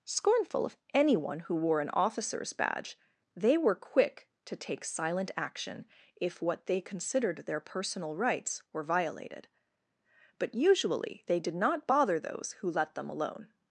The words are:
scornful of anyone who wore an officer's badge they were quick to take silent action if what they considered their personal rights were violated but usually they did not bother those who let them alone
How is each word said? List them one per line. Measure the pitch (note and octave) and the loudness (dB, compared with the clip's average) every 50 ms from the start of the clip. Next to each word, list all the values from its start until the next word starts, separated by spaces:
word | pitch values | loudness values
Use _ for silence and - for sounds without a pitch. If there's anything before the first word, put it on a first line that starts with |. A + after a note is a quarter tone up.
| _ | _
scornful | - - - - G4 A#4 A#4+ F#4+ - - - - | -6 -8 2 4 4 4 4 2 2 0 -2 -2
of | - - _ _ - - | -2 -6 _ _ 0 2
anyone | C4+ D4 D#4 B3+ E3 D3 - C#3+ E3 | 4 6 6 4 4 2 -2 -6 -6
who | E3 - F3 | -4 -2 0
wore | D#3+ D#3+ E3 D#3+ D3+ | 2 2 4 4 2
an | D3 - | 2 2
officer's | - F3 F3+ A3 A3+ B3 G#3 - - - - - - | 2 2 2 2 0 -4 -6 -4 -4 -6 -6 -6 -2
badge | - - - - - - - - _ _ _ _ _ _ _ _ | -2 0 0 0 -4 -6 -10 -16 _ _ _ _ _ _ _ _
they | F3 F#3 A3+ D4 | 2 4 4 4
were | E4 D#4+ A3+ F#3 | 6 4 2 2
quick | - - - - C4+ - - - - - _ _ _ _ | 2 -6 2 4 4 4 4 0 -12 -20 _ _ _ _
to | - - | -12 -12
take | - - - C#3 - - | -10 -6 -8 -8 -6 -6
silent | - - - E3 D#3+ F3 F#3 F#3+ F3+ - | -8 -6 -4 -2 -2 -2 -2 -4 -4 -4
action | - D#3 C3 _ - - F#3 - - - _ _ - - _ _ | -6 -6 -6 _ -8 -10 -8 -10 -12 -14 _ _ -20 -20 _ _
if | - F3 F3 - - | -4 -4 -4 -4 -2
what | E3+ E3+ E3 - _ | -2 -2 -2 -2 _
they | - F#3 F#3+ | -2 -2 -2
considered | F3+ - G3+ F3 - - - C4+ A#3+ F#3+ D#3+ - - | -2 -6 -10 -8 -8 -2 0 0 0 0 -2 -4 -6
their | - D#3 D3+ | -6 -6 -6
personal | _ - - F3+ F#3+ - - F#3+ E3 D#3 D3+ | _ -6 -8 -6 -6 -4 -6 -6 -6 -6 -4
rights | E3 A3+ B3+ F3+ - - - - - - _ - | -2 0 0 0 -2 -4 -8 -8 -8 -10 _ -8
were | D#3 D3+ | -8 -2
violated | D3+ E3+ F3+ F3 D3+ - E2 - - - - - _ _ _ _ _ _ _ _ _ _ _ _ _ _ _ - _ _ _ | 0 0 2 0 0 -6 -8 -12 -12 -14 -16 -16 _ _ _ _ _ _ _ _ _ _ _ _ _ _ _ -20 _ _ _
but | - - - | -4 -2 0
usually | A3 C#4+ F#4+ G4 - - F#3+ D3+ - - - - - _ | 2 6 6 6 6 4 0 0 0 -2 -6 -8 -12 _
they | - F3 F3 | 0 0 0
did | E3 F3+ D#3+ | 0 -2 -2
not | F3 G3+ C4 E4+ D4+ _ | 0 0 0 0 0 _
bother | - C4 D4 C#4 G3+ F3 D#3+ | 2 4 4 4 4 2 -2
those | - - - - - - - - | -2 -6 -8 -8 -10 -10 -10 -4
who | - F3+ | -4 -2
let | D#3 E3+ D#3 - _ | 0 0 -2 0 _
them | C#3+ C#3 C#3+ | -8 -8 -6
alone | D3 D3 D#3 - - - - - _ _ _ _ | -4 -4 -4 -4 -4 -10 -14 -16 _ _ _ _